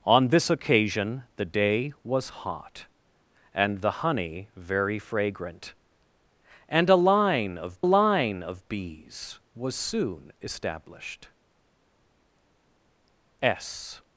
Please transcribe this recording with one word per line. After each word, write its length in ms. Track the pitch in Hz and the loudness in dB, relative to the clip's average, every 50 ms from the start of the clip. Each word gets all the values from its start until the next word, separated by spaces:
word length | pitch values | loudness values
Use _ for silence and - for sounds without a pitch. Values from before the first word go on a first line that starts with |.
| _ | _
On 240 | 98 113 127 131 | 6 6 6 6
this 220 | 123 151 170 - - | 6 4 2 4 2
occasion 720 | 170 - - - 131 110 107 104 - 107 98 107 120 135 123 _ _ | -2 -2 2 2 4 4 4 2 -2 -2 -4 -4 -6 -8 -12 _ _
the 100 | - 101 | -8 -8
day 480 | 82 82 104 104 104 104 113 131 147 143 _ _ | -2 0 2 2 2 2 0 -2 -6 -10 _ _
was 260 | 113 131 131 127 - | -4 -4 -4 -4 -6
hot 580 | - - - 98 85 73 - - _ - - _ _ _ _ _ _ _ _ _ _ _ _ _ _ | -14 -10 -8 -8 -8 -8 -12 -18 _ -20 -20 _ _ _ _ _ _ _ _ _ _ _ _ _ _
and 280 | - 101 101 101 95 | 0 0 0 0 0
the 100 | 98 104 | -2 -2
honey 580 | 95 - - 165 151 110 87 82 80 90 98 _ _ | -2 0 -2 -2 -2 -2 -4 -6 -8 -12 -14 _ _
very 420 | 92 90 90 95 98 98 101 107 | -18 -6 -2 0 0 0 0 -2
fragrant, 760 | 104 - - 113 107 104 104 98 - - 87 82 - - - - _ _ _ _ _ _ _ _ _ _ _ _ _ _ _ - - _ | -6 -6 -4 -2 -2 -2 -2 -4 -6 -10 -12 -12 -14 -18 -20 -20 _ _ _ _ _ _ _ _ _ _ _ _ _ _ _ -20 -20 _
and 200 | - - 160 175 | 0 0 2 6
a 80 | 170 190 | 6 6
line 640 | 180 175 190 196 208 208 196 165 123 107 95 90 | 6 8 6 6 6 4 2 2 0 0 -2 -4
of 260 | 85 80 90 90 _ | -6 -8 -10 -6 _
line 600 | - 180 190 202 214 214 202 175 131 110 98 92 | 2 4 6 6 6 4 4 2 2 0 -2 -4
of 260 | 85 82 92 92 _ | -6 -8 -10 -12 _
bees 720 | _ 107 101 92 85 78 78 - 64 - - - - - - _ _ _ | _ -6 -6 -6 -8 -10 -14 -18 -18 -16 -14 -14 -14 -16 -20 _ _ _
was 200 | 117 123 131 127 | -8 -6 -6 -6
soon 560 | - - - - 226 175 107 87 73 65 73 - _ | -4 -6 -4 -2 -2 -2 -2 -4 -8 -14 -20 -18 _
established 880 | - - - - - 95 80 80 _ - - - - - - _ - - _ _ _ _ _ _ _ _ _ _ _ _ _ _ _ _ _ _ _ _ _ _ _ _ _ _ _ _ _ _ _ _ _ _ _ _ _ _ _ _ _ _ | -12 -12 -10 -6 -6 -6 -6 -6 _ -18 -20 -16 -14 -16 -16 _ -20 -20 _ _ _ _ _ _ _ _ _ _ _ _ _ _ _ _ _ _ _ _ _ _ _ _ _ _ _ _ _ _ _ _ _ _ _ _ _ _ _ _ _ _
S. 600 | 139 123 92 - - - - - - - - - _ _ _ | 0 0 0 0 -8 -14 -12 -14 -14 -16 -16 -18 _ _ _